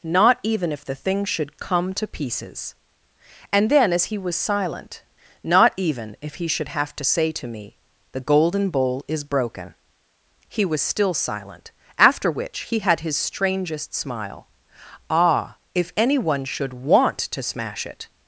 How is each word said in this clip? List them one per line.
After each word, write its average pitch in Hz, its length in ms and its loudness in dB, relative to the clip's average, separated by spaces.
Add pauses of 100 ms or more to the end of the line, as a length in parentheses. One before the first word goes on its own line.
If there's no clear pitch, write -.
"Not 185 380 4
even 190 300 0
if 147 120 -6
the 135 120 -4
thing 196 300 0
should - 340 -4
come 185 340 0
to 214 140 -4
pieces?" - 680 -8 (800)
And 208 160 2
then 240 240 6
as 175 120 0
he 214 120 -6
was 185 180 -4
silent: - 680 -4 (400)
"Not 180 340 6
even 123 440 -2
if 151 140 -8
he 170 120 -4
should 151 220 -4
have 151 260 -4
to - 80 -8
say 160 300 0
to - 140 -8
me 107 300 -10 (340)
'The 131 100 -6
Golden 170 500 4
Bowl 131 360 0
is 156 160 -4
broken'?" 120 520 -2 (760)
He 208 160 0
was 156 160 0
still 196 320 0
silent; 101 580 -8 (280)
after 196 320 6
which 135 300 -6
he - 180 -2
had 190 220 2
his 156 140 -4
strangest 190 760 -4
smile. 107 560 -8 (600)
"Ah, 156 460 2 (180)
if 175 220 0
anyone 196 480 2
should 131 280 -6
WANT 135 460 4
to - 240 -6
smash 110 420 -6
it - 220 -12 (200)